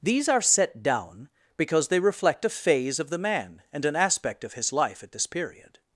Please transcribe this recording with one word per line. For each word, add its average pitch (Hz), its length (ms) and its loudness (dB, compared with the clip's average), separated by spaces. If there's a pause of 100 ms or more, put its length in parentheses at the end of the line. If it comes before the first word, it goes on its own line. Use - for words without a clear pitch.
These 254 240 0
are 262 140 4
set - 400 2
down 107 480 -2 (280)
because 160 320 2
they 180 100 2
reflect 190 460 2
a 220 40 2
phase 135 500 0
of 143 100 -4
the 170 80 -4
man 170 440 -4 (100)
and 147 140 -4
an 147 100 0
aspect 170 480 0
of 117 100 -12
his 123 200 -4
life 131 300 -2
at 98 80 -20
this - 160 -6
period. - 520 -10 (160)